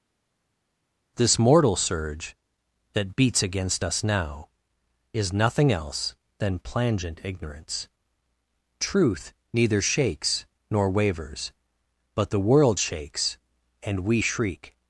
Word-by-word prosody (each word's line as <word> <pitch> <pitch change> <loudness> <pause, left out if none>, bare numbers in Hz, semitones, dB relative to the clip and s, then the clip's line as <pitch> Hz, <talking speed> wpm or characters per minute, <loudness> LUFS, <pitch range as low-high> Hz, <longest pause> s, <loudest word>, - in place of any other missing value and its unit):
This 120 -2 +5
mortal 125 - +6
surge 80 -3 -3 0.6
That 100 -2 -3
beats 130 -4 +4
against 95 -1 -2
us 85 -3 -1
now 85 -9 -3 0.6
is 100 -4 -2
nothing 120 +8 +3
else 75 - -3 0.2
Than 95 -4 -2
plangent 95 -6 -3
ignorance. 80 -5 -8 0.9
Truth - - +1 0.2
neither 115 -3 +3
shakes - - +1 0.2
Nor 100 -2 +2
wavers; 95 -6 -2 0.6
but - - -1
the 105 - +1
world 115 - +5
shakes, 75 -3 -2 0.4
and 100 -2 -5
we 115 0 +2
shriek. - - -2
100 Hz, 105 wpm, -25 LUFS, 85-110 Hz, 0.9 s, mortal